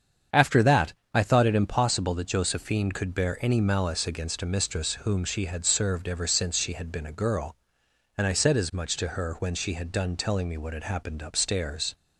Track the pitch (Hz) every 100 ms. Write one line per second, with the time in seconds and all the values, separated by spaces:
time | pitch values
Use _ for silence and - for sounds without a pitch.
0 | _ _ _ 139 - 127 113 139 82 -
1 | _ 117 107 127 117 104 101 - 120 -
2 | 90 87 90 95 90 95 - 107 98 92
3 | 95 90 90 - 120 120 101 98 90 80
4 | - 82 82 - 90 95 - 82 78 -
5 | 113 95 87 - 90 85 - - 104 90
6 | 90 87 85 - 90 - - 85 85 85
7 | 76 78 110 101 71 - _ _ _ _
8 | _ - 98 90 - 135 85 90 80 -
9 | 87 - 85 82 92 87 - 82 85 101
10 | 90 87 - 101 87 80 80 80 - 90
11 | - 78 78 - - 98 80 76 - -
12 | _